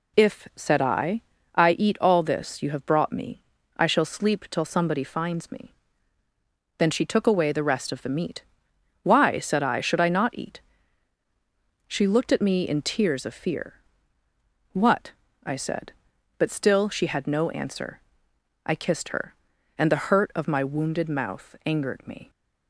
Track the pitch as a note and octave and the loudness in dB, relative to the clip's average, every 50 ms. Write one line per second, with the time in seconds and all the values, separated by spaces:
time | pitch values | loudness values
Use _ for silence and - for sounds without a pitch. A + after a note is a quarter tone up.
0 | _ _ _ A3 G#3+ G#3 - - - - _ - - - D3+ C#3+ C#3+ B2+ G2 - | _ _ _ 4 4 4 2 -4 -20 -20 _ -12 0 2 2 4 4 2 2 0
1 | C3+ E3 G#3 A#3 _ _ _ _ _ _ _ - E3+ E3+ F3 - G#3 G#3 F#3+ - | 0 -2 -4 -6 _ _ _ _ _ _ _ 4 4 4 4 4 2 0 0 2
2 | - F3+ F3+ F3 E3 D#3 C3+ - - - - - - D3 D3+ C#3+ _ - D#3 D3+ | 4 4 4 4 4 0 -2 -4 -4 -10 -10 -6 -6 -6 -6 -6 _ 2 2 2
3 | D3+ - - - - - - _ _ _ _ _ _ _ _ - E3 D#3 - E3 | 2 0 -4 -8 -8 -10 -14 _ _ _ _ _ _ _ _ 0 0 2 2 0
4 | D#3+ - - - G3+ G#3+ G#3+ F#3+ - - - F3 D#3 - - F3+ E3+ D#3+ D3+ C#3+ | 0 0 -4 -2 0 0 0 -2 -6 -6 -4 -4 -4 0 0 0 0 0 -2 -4
5 | C3+ - - D#3+ E3 F3 E3+ E3+ - - - - - - _ _ _ _ _ _ | -4 -4 -4 -4 -4 -4 -4 -6 -8 -10 -16 -16 -16 -20 _ _ _ _ _ _
6 | _ _ _ _ _ _ _ _ _ _ _ _ _ _ _ - E3+ D#3+ - - | _ _ _ _ _ _ _ _ _ _ _ _ _ _ _ 0 0 0 2 -2
7 | - - - A3+ - A#3 G#3+ F3+ D#3 D3 D3+ D3+ D3 D3 C3 C3 - - C3+ C3 | -4 0 0 2 4 4 4 4 2 0 0 0 0 0 0 0 -2 -10 -10 -8
8 | - C3 C3+ E3 F3 - - - _ _ _ _ _ _ _ _ _ _ _ _ | -6 -4 -4 -4 -4 -6 -10 -16 _ _ _ _ _ _ _ _ _ _ _ _
9 | _ - G#3+ C#4 C#4 D#3+ - - - - - D3 C#3+ C3 A#2+ A#2+ - - - - | _ 4 6 6 6 4 2 -2 -4 -2 -2 0 0 0 -2 -2 -2 -2 2 2
10 | F3 E3+ F3 F#3+ A3 B3 - - - - - - _ _ _ _ _ _ _ _ | 2 2 2 0 0 -2 -4 -8 -14 -14 -14 -20 _ _ _ _ _ _ _ _
11 | _ _ _ _ _ _ _ _ _ _ _ _ _ _ _ _ _ _ - - | _ _ _ _ _ _ _ _ _ _ _ _ _ _ _ _ _ _ -2 0
12 | G#3 G3 G3 A#3+ C4 - C#4 - G3+ G3+ F#3 F3+ F3+ - D3 D3+ - - - - | 0 2 2 0 2 2 0 2 2 0 0 0 -2 -2 -4 -4 -4 -4 -2 0
13 | G#3+ F3 C#3 B2+ - - - - - F#3 C#3+ - - - _ _ _ _ _ _ | 0 0 0 -2 -6 -10 -12 -6 -6 -4 -4 -4 -8 -12 _ _ _ _ _ _
14 | _ _ _ _ _ _ _ _ _ _ _ _ _ _ _ F#3 G#3 A#3+ D#3+ - | _ _ _ _ _ _ _ _ _ _ _ _ _ _ _ 2 4 4 4 2
15 | _ - _ _ _ _ _ _ _ C#3+ C3+ C3 - - - - - - - _ | _ -18 _ _ _ _ _ _ _ -8 -8 -6 -6 -6 -8 -8 -10 -16 -20 _
16 | _ _ _ _ _ _ _ _ - C#3+ - - - G#3 G3+ G3 G3+ G#3 - - | _ _ _ _ _ _ _ _ -2 -2 -2 0 4 4 4 4 2 0 -2 -4
17 | F3 D#3+ - D3 C#3 D3+ D3 D3+ E3 - - D3+ C3+ C3+ - - - - - _ | -4 -2 -2 -4 -2 -2 0 0 -2 -2 -4 -6 -8 -8 -8 -10 -10 -12 -12 _
18 | _ _ _ _ _ _ _ _ _ _ _ _ _ - D#3+ - - - D#3+ - | _ _ _ _ _ _ _ _ _ _ _ _ _ -4 -4 -2 -2 -4 -4 -4
19 | - - - - - - _ _ _ _ _ _ _ _ _ - D3+ D#3+ D3+ C#3+ | -4 -8 -8 -8 -8 -10 _ _ _ _ _ _ _ _ _ 0 2 2 2 0
20 | - - G3+ G3 G#3 - - E3+ D3 - D3+ C3+ C#3 C3+ C#3+ D3+ D#3 D#3+ D#3+ E3+ | 2 2 2 2 2 0 -4 -6 -4 -2 -2 -2 -2 -2 -4 -4 -2 -2 -2 -4
21 | E3 D#3 D3+ C#3 B2 G2 F#2 - - - - - _ D3+ D#3 D#3 C#3 C3 G2+ - | -4 -2 -2 -4 -4 -4 -6 -10 -12 -20 -20 -8 _ -2 -2 -2 -2 -4 -8 -10
22 | - A#2 - - - _ _ _ _ _ _ _ _ | -12 -16 -16 -16 -18 _ _ _ _ _ _ _ _